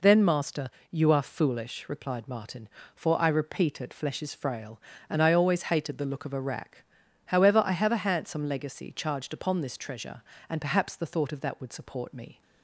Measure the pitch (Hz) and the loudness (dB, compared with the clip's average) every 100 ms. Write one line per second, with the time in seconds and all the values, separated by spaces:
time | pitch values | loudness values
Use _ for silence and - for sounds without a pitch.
0 | 196 214 196 151 139 - 131 _ _ 165 | 8 8 6 4 0 -6 -8 _ _ 2
1 | 156 151 139 - 147 120 117 - - 147 | 6 6 2 0 2 2 -6 -10 -8 -8
2 | - 123 113 120 110 127 110 - - _ | -6 -6 -6 -10 -8 -14 -14 -18 -20 _
3 | 165 165 165 156 151 - 160 - 127 - | 0 2 4 2 0 0 0 0 -10 -4
4 | 147 - 147 - 143 120 107 113 - - | -6 -4 -10 -4 -4 -4 -10 -16 -20 -20
5 | - 156 160 170 180 175 - 160 151 131 | -6 2 4 6 4 0 0 0 0 -6
6 | 143 135 139 135 135 110 - - _ _ | -4 -4 -6 -6 -4 -6 -8 -20 _ _
7 | _ _ - 180 196 214 - 170 214 220 | _ _ 0 4 6 6 2 0 0 0
8 | 185 175 - 156 147 139 139 - - - | 0 -2 -4 -4 -2 -4 -6 -10 -12 -6
9 | 156 139 - 143 - 185 135 - - 120 | -4 -4 -6 -6 -2 -2 -4 -8 -10 -10
10 | - 120 _ - - 156 139 175 - - | -10 -12 _ -20 -8 -6 0 0 0 -6
11 | 165 170 143 139 139 - 127 - - 127 | -4 -2 -2 -4 -6 -8 -12 -12 -10 -8
12 | 123 123 - - _ _ | -8 -10 -14 -18 _ _